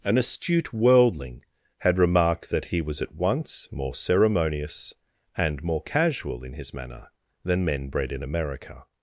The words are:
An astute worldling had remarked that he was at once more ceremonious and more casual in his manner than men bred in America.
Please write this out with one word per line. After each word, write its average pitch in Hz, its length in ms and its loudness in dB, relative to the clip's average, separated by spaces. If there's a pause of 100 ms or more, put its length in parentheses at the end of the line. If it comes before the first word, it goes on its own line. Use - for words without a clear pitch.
An 104 140 2
astute - 560 0
worldling 110 680 4 (360)
had 90 200 2
remarked 87 500 4
that 80 160 0
he - 160 -2
was 76 220 -4
at - 100 -8
once 95 580 -2
more 67 220 -4
ceremonious 87 1000 0 (420)
and 78 260 -2
more 82 200 -2
casual 127 600 -2
in 64 100 -10
his 71 200 -10
manner 62 380 -12 (320)
than 90 220 0
men 69 240 -2
bred 67 260 -2
in 67 100 -6
America. 73 640 -6 (180)